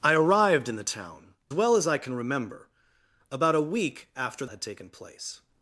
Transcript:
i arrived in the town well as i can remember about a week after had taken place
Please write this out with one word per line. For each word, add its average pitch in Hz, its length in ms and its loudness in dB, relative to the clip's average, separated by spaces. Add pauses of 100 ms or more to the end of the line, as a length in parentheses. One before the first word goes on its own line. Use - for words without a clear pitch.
i 151 100 6
arrived 165 540 4
in 117 100 -4
the 104 60 -10
town - 520 -10 (180)
well 226 220 2
as 165 140 2
i 147 80 2
can 127 180 -6
remember 123 540 -6 (640)
about 156 220 2
a 156 60 4
week 165 540 -4
after 131 340 -6
had 101 120 -16
taken 98 280 -12
place - 540 -18 (200)